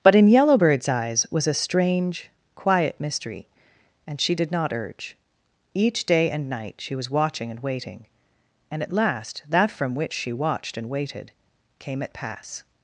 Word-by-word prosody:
But 195 +1 +10
in 210 0 +10
Yellow 270 +5 +8
Bird's 150 - +4
eyes 115 -3 +1
was 160 -2 0
a 155 - +1
strange, 180 +2 0 0.3
quiet 185 -5 +2
mystery, 150 -1 -6 0.6
and 145 -2 -9
she 175 - +3
did 170 -1 -2
not 165 -4 -1
urge. 110 -7 -8 0.6
Each 225 +5 +1
day 165 -2 +4
and 150 -2 -5
night 115 -6 -8
she 135 - -7
was 130 -1 -6
watching 150 -5 -1
and 115 0 -11
waiting. 125 -4 -7 0.7
And 155 0 -5
at 150 - -6
last 190 - -1
that 180 +7 +4
from 135 -8 -4
which 155 +4 -4
she 120 - -4
watched 150 -2 -3
and 115 +1 -8
waited 140 0 -6 0.5
came 135 0 -7
at - - -8
pass. - - -10
150 Hz, 175 wpm, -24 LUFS, 130-180 Hz, 0.7 s, But